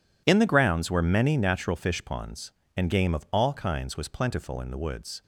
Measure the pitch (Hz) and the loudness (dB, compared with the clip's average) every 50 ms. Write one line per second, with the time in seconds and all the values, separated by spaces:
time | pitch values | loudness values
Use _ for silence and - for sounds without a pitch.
0 | _ _ _ _ _ - 185 208 233 190 147 139 135 107 82 82 82 - 90 87 | _ _ _ _ _ 4 4 4 4 6 4 4 4 4 2 0 0 0 2 2
1 | 85 85 92 107 120 143 156 139 101 92 92 - - - 85 - - 92 85 - | 4 4 4 4 4 2 2 2 2 2 0 0 -2 -4 -4 -2 -2 -2 -2 -2
2 | - - 67 60 55 55 55 - - - _ _ _ _ _ 95 92 85 101 98 | -6 -8 -8 -8 -8 -10 -12 -14 -16 -18 _ _ _ _ _ -2 0 2 2 2
3 | 92 90 82 73 - _ - 101 117 139 143 - - 98 78 67 64 67 - - | 2 2 0 -2 -4 _ 0 0 0 0 -2 -4 -4 -4 -4 -4 -4 -6 -8 -8
4 | 76 - - - 127 123 - 85 - - 65 62 64 64 65 67 80 78 65 55 | -10 -10 -4 -4 -4 -2 -2 -4 -6 -6 -8 -8 -8 -8 -6 -6 -6 -6 -6 -8
5 | 55 - - - _ | -10 -14 -16 -14 _